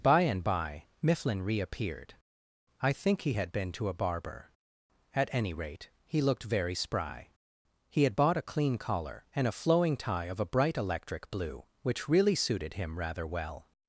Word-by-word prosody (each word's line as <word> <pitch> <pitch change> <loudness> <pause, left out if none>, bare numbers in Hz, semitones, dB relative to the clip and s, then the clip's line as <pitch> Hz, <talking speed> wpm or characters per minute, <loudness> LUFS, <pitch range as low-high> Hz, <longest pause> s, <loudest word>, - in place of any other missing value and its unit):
By 165 - +9
and 95 - +2
by 80 -4 -1 0.2
Mifflin 155 - +2
reappeared. 100 -1 -3 0.7
I 130 - +4
think 195 +7 +1
he 145 -5 0
had 100 -6 -2
been 95 -4 -3
to 100 +3 -2
a 90 - -8
barber: 85 -3 -3 0.6
at 135 0 +3
any 110 -8 +1
rate 80 -2 -8 0.2
he 155 -2 +1
looked 125 -4 +1
very 90 -2 +1
spry: - - -3 0.6
he 150 - +4
had 135 - +3
bought 150 +4 +5
a - - -6
clean 140 -6 +2
collar - - -4
and 135 -3 +2
a 115 - +2
flowing 165 -3 +4
tie 90 -4 -3
of 95 - -8
a 105 - +1
bright 140 +5 +2
electric 95 -3 -4
blue - - -6 0.2
which 125 +4 -2
really 195 +6 +7
suited 100 - 0
him 85 -4 -6
rather 80 -1 -4
well. 80 -1 -6
110 Hz, 175 wpm, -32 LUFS, 90-145 Hz, 0.7 s, By